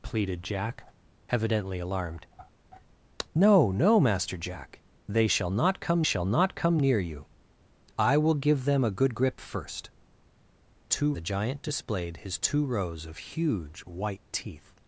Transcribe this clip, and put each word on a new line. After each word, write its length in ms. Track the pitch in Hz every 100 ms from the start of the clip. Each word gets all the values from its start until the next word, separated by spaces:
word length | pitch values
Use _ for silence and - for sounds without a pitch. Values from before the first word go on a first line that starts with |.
pleaded 420 | - 110 95 87
Jack, 500 | - 98 110 - - _ _ _ -
evidently 500 | 120 110 107 95 90
alarmed. 480 | 87 95 85 82 - - - _ _ - - _ _ _ -
"No, 380 | 156 202 202 110
no, 280 | 95 175 226
Master 380 | 127 95 - 87
Jack, 440 | 85 90 67 - _ _ -
they 200 | 107 110
shall 220 | - 90
not 300 | 98 170 185
come 260 | - 170
shall 220 | 156 92
not 300 | 92 123 185
come 260 | - 170 165
near 200 | 135 113
you. 280 | 87 76 - - _ _ _ _ - -
I 200 | 110 143
will 180 | 156
give 300 | 151 143 143
them 180 | 127 139
a 80 | 120
good 240 | 98 135
grip 240 | 110 131 -
first," 520 | - 95 87 - - _ _ _ _ _ _ _ _ _ _
two 260 | - 147
the 60 | 139
giant 420 | 82 98 110 143
displayed 560 | - - - 101 87 80
his 200 | 95 -
two 260 | - 147 143
rows 400 | 113 90 82 80
of 120 | 80
huge 640 | - 156 165 101 76 78
white 400 | - 85 104 98 _
teeth. 480 | - 104 76 - _